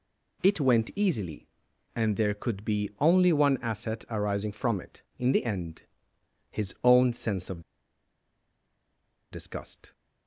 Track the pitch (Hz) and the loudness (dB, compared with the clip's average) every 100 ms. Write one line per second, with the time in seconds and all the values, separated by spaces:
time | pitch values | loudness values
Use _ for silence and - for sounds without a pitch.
0 | _ _ _ _ 190 202 131 117 113 - | _ _ _ _ 0 2 4 4 2 0
1 | 202 120 85 76 _ _ _ _ _ - | 0 0 -4 -8 _ _ _ _ _ -2
2 | 110 101 104 101 123 101 110 104 104 - | 0 2 0 0 -4 -4 -2 -2 -2 0
3 | 151 185 180 147 143 131 117 110 113 110 | 2 4 4 4 2 2 -2 -4 -4 -6
4 | - 110 104 101 104 - 120 101 65 - | -6 -4 0 -2 -4 -4 -2 -2 -6 -20
5 | _ - 127 185 120 98 85 80 _ _ | _ -4 0 0 0 -4 -6 -10 _ _
6 | _ _ _ _ _ - 101 - 127 127 | _ _ _ _ _ -6 -6 0 4 4
7 | 127 113 113 95 - 87 - _ _ _ | 4 0 -2 -2 -4 -8 -10 _ _ _
8 | _ _ _ _ _ _ _ _ _ _ | _ _ _ _ _ _ _ _ _ _
9 | _ _ _ 85 - - - - - _ | _ _ _ -10 -8 -8 -8 -14 -16 _
10 | _ _ | _ _